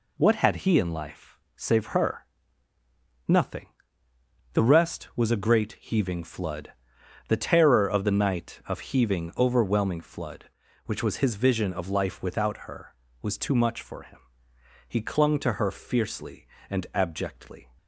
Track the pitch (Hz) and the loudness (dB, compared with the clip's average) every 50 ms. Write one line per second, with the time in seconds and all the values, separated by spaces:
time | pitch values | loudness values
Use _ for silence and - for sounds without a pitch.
0 | _ _ _ - 143 202 220 - - 107 90 87 - 190 185 127 87 87 82 78 | _ _ _ 2 2 2 2 4 2 0 0 2 2 4 4 4 4 2 -2 -4
1 | 76 73 - - - - - _ _ _ _ _ - - 117 113 104 - - 190 | -6 -8 -12 -18 -20 -20 -20 _ _ _ _ _ -2 0 0 0 0 0 -2 0
2 | 170 - - - _ _ _ _ _ _ _ _ _ _ _ _ _ _ _ _ | 0 0 -4 -8 _ _ _ _ _ _ _ _ _ _ _ _ _ _ _ _
3 | _ _ _ _ _ - 175 185 147 - - - - _ _ _ _ _ _ _ | _ _ _ _ _ 2 2 2 2 0 -8 -12 -12 _ _ _ _ _ _ _
4 | _ _ _ _ _ _ _ _ _ _ _ 127 113 120 147 165 170 - - - | _ _ _ _ _ _ _ _ _ _ _ 2 4 6 6 6 4 2 -6 -14
5 | - - _ - 117 110 117 110 101 110 117 113 107 110 - _ - - 117 110 | -16 -10 _ -2 0 0 0 0 4 4 4 4 2 -2 -8 _ -8 -2 0 0
6 | 98 92 87 87 85 - - - 90 80 76 76 76 - - _ _ _ _ _ | 0 0 -2 -4 -6 -8 -8 -6 -4 -4 -4 -6 -10 -14 -20 _ _ _ _ _
7 | - - - - _ - 113 107 - - - 170 165 147 127 110 101 90 101 101 | -20 -20 -20 -20 _ -2 -2 -2 2 2 4 6 6 6 6 4 4 2 0 2
8 | 98 104 101 101 104 98 92 85 - - - - _ - 95 - - - - 131 | 2 2 2 2 2 2 0 -2 -6 -10 -20 -20 _ -6 -6 -6 -4 -2 0 0
9 | 120 101 98 85 82 82 - - 127 127 123 123 110 92 101 104 101 98 90 82 | 2 2 0 -2 -2 -6 0 0 0 2 2 0 2 2 2 0 2 0 -2 -4
10 | 76 - - - 85 78 76 76 - - _ _ _ _ _ _ _ - 107 - | -8 -12 -10 -10 -10 -10 -10 -14 -18 -20 _ _ _ _ _ _ _ -6 -4 -2
11 | - 110 - - - 123 107 101 120 131 123 107 107 92 90 85 87 92 98 101 | -2 -2 0 0 -2 -2 -2 2 2 2 2 2 -2 -2 -2 -4 -6 -2 0 0
12 | 98 95 - - - 92 - 113 107 107 104 - - - 73 78 - - _ _ | 0 -2 -4 -6 -8 -6 -4 -2 -4 -4 -4 -6 -12 -14 -14 -14 -16 -20 _ _
13 | _ _ _ _ - 104 - - - - 139 120 120 117 113 - - - - 73 | _ _ _ _ -8 -8 -6 -6 -4 -2 0 2 2 0 -2 -6 -14 -14 -14 -14
14 | - - - - _ _ _ _ _ _ _ _ _ _ - - _ _ - 117 | -14 -18 -20 -20 _ _ _ _ _ _ _ _ _ _ -20 -20 _ _ -6 -4
15 | 110 - - - 147 151 151 143 - 123 104 - 113 98 - - - - - 120 | -4 -2 2 2 4 4 2 0 0 -2 -2 0 -2 -4 -4 -8 -8 -2 -2 0
16 | 110 - - - 76 71 - - - _ - - - - 98 98 90 - - 98 | 0 -2 -6 -10 -12 -12 -14 -16 -20 _ -20 -20 -10 -4 -4 -4 -4 -2 -2 -2
17 | 95 87 80 - 95 - - - - - - - - _ _ _ _ | -2 0 -2 -6 -8 -8 -8 -14 -18 -18 -18 -18 -18 _ _ _ _